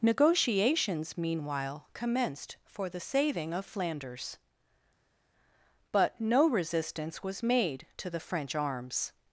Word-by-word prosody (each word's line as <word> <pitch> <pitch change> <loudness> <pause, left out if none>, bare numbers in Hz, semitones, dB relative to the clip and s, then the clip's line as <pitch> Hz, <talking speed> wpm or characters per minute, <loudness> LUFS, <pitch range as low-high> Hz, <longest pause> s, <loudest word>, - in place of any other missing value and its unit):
Negotiations 230 - +4
meanwhile 150 -4 -3
commenced 240 - -2
for 195 -2 -5
the 180 0 -8
saving 270 - 0
of 190 +3 -3
Flanders; 150 - -5 1.5
but - - +3
no 245 +8 +6
resistance 165 - -1
was 195 +3 -5
made 230 - +2
to 180 - -5
the 170 -1 -4
French 155 -6 -4
arms. 130 -4 -1
175 Hz, 110 wpm, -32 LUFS, 155-230 Hz, 1.5 s, no